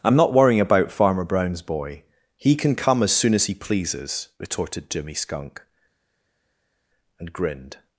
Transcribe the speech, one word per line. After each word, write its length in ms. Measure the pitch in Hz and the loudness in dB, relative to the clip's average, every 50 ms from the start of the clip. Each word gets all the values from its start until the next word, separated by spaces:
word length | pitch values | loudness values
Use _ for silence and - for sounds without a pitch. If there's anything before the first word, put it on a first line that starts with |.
| - | 4
"I'm 120 | - 123 | 4 4
not 180 | 147 170 - 127 | 4 4 4 6
worrying 260 | 131 135 127 117 107 | 6 6 6 6 4
about 320 | 101 - 104 95 90 - | 4 4 4 2 2 0
Farmer 320 | - - 107 98 95 92 90 | 0 2 2 2 2 0 -4
Brown's 380 | 85 98 92 90 90 87 82 | -2 -2 -2 -2 -2 -4 -8
boy. 420 | - - 80 76 71 71 73 73 _ _ _ _ _ _ _ | -8 -8 -8 -6 -6 -8 -12 -16 _ _ _ _ _ _ _
He 200 | _ - 135 151 | _ 2 2 2
can 200 | 147 - 147 127 | 2 2 -2 -2
come 280 | - - 135 127 123 110 | 2 2 2 2 2 2
as 80 | 98 | 0
soon 240 | - - - 117 110 | 0 0 2 2 2
as 100 | 101 - | 2 0
he 80 | - 95 | -2 -4
pleases," 760 | - - - 107 98 87 80 - 67 69 69 - - - _ _ _ | -10 -6 -4 -4 -2 -2 -4 -8 -8 -10 -10 -10 -10 -12 _ _ _
retorted 500 | - - - - 87 - - - 73 _ | -12 -10 -6 -6 -6 -6 -8 -12 -10 _
Jimmy 240 | - 80 73 78 76 | -8 -8 -8 -8 -8
Skunk, 480 | - - - 85 73 69 73 _ - _ _ _ _ _ _ _ _ _ _ _ _ _ _ _ _ _ _ _ _ _ _ _ _ _ _ _ _ _ _ _ _ | -10 -8 -8 -8 -10 -10 -12 _ -20 _ _ _ _ _ _ _ _ _ _ _ _ _ _ _ _ _ _ _ _ _ _ _ _ _ _ _ _ _ _ _ _
and 120 | 85 82 | -16 -14
grinned. 460 | - - 90 80 73 67 65 69 - - _ _ _ | -6 -4 -4 -4 -4 -8 -16 -18 -20 -20 _ _ _